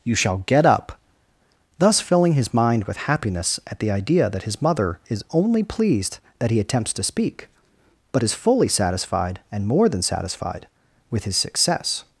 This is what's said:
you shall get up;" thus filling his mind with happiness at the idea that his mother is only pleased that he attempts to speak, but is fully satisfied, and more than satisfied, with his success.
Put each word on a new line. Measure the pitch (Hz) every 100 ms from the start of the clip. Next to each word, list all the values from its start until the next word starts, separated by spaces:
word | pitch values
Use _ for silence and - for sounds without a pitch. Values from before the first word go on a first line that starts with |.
you | -
shall | 107 107 92
get | - 135
up;" | 151 110 - - _ _ _ _ _ _ _ -
thus | 190 214
filling | - 175 175
his | 147 113
mind | 120 117 117
with | 95 -
happiness | - 151 107 90 90 - -
at | -
the | 107
idea | 98 98 175 107
that | 101
his | - 104
mother | 156 151 95 87 _
is | 104 -
only | 160 214 226
pleased | 214 - 220 113 95 - _ _
that | 113
he | 113
attempts | 101 123 107
to | -
speak, | 90 - 220 - - _ _ _ _ _ _
but | 123
is | 113
fully | - 220 254 147
satisfied, | - 92 92 - 92 90 92 _
and | 104 101
more | 151 226
than | 95
satisfied, | - 92 92 - 92 - - _ _ _ _
with | 113
his | 104 92
success. | - - - 175 - - - _